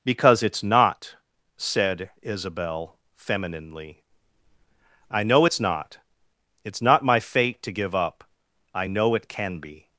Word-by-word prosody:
"Because 125 -2 +5
it's 110 -1 -2
not," 115 +4 +3 0.4
said 95 -1 -1
Isabel 85 -5 -7 0.2
femininely. 80 -5 -8 1.1
"I 105 -1 -1
know 135 +9 +6
it's 170 - +3
not. - - -4 0.6
It's - - -9
not - - +6
my 125 -3 +4
fate 125 +1 -1
to - - -8
give 100 -3 -5
up - - -2 0.5
I 95 0 -2
know 105 +4 +1
it 110 - -5
can 95 -5 -6
be." 75 0 -18
100 Hz, 130 wpm, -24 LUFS, 85-115 Hz, 1.1 s, know